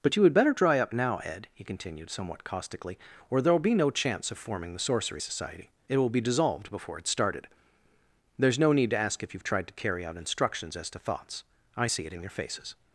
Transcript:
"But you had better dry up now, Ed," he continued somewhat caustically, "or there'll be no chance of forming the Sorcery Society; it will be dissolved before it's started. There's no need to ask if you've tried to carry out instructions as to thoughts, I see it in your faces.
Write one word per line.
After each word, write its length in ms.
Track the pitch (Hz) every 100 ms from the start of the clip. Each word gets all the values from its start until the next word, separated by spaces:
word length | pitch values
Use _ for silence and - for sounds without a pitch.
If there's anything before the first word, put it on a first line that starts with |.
"But 120 | 147
you 80 | 208
had 100 | 185
better 200 | 151 294
dry 260 | 269 175 139
up 140 | 113
now, 260 | 117 127 98
Ed," 280 | - 85 -
he 100 | _
continued 460 | 95 95 90 78 82
somewhat 340 | - 90 78
caustically, 540 | - 95 - - 90 92 - - -
"or 100 | 131
there'll 200 | 135 175
be 160 | 180
no 160 | 226 147
chance 400 | - 139 95 -
of 80 | -
forming 340 | - 98 85
the 60 | 87
Sorcery 420 | - 117 - 76
Society; 520 | - - 78 82 - _ -
it 80 | 135
will 120 | 127
be 120 | 120
dissolved 500 | 117 123 156 85 107
before 280 | 104 - 82
it's 120 | -
started. 380 | - 104 - - _ _ _ _ _ _ _ _ -
There's 220 | 131 123
no 100 | 156
need 200 | 143 117
to 80 | 110
ask 260 | 107 -
if 100 | 104
you've 80 | 98
tried 240 | - 101 90
to 80 |
carry 320 | - 110 90 85
out 100 | 85
instructions 600 | 82 - 127 - 82 82
as 120 | 76
to 100 | -
thoughts, 420 | - 90 - - - _ _ -
I 120 | 117
see 200 | - 80
it 60 |
in 80 | 87
your 100 | 92
faces. 460 | - 85 - - - _